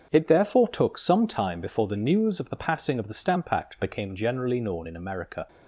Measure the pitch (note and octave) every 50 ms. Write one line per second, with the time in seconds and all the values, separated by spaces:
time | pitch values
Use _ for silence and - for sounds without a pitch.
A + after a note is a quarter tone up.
0 | _ _ - D#3+ D#3+ - D#3+ F3 G3+ - - B3+ A#3+ A3 - - B2+ - - -
1 | - - F3 G#3+ A#3 A3 - - G2+ F#2 F2 E2+ E2+ G2 - - A2 F#2+ G2+ G2+
2 | G#2+ C3 F3+ G#3+ A3 A3 G3 - B2+ - - - - - D#3+ D3+ - - C3+ A#2+
3 | G2+ G2 G#2+ - - - F3+ F3+ E3+ - - E2+ - - - _ G#2 F#2+ - -
4 | G#2+ G2 G2 F#2+ G#2+ A#2 B2+ B2+ B2+ B2+ A#2+ B2 A#2 G#2 F2+ E2 E2 E2+ E2 E2
5 | F2 F2 F#2 F2+ E2+ _ - - D#2+ - - - _